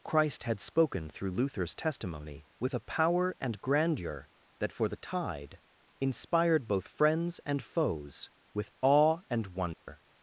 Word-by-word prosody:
Christ 155 -3 +2
had 115 -3 -1
spoken 100 - +2
through 95 +5 -5
Luther's 135 +9 -1
testimony 80 - -5
with 130 +3 -1
a 125 - 0
power 175 - +2
and 115 -6 -3
grandeur 145 - 0 0.3
that - - -1
for - - 0
the - - -7
tide 70 -1 -5 0.4
inspired 155 +2 +2
both 100 -2 0
friends 165 +3 +2
and 145 -1 -1
foes 80 - -2 0.2
with 105 0 -4
awe 150 +5 +6
and 115 -4 -1
wonder. 90 -3 -6
130 Hz, 140 wpm, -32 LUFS, 95-155 Hz, 0.4 s, awe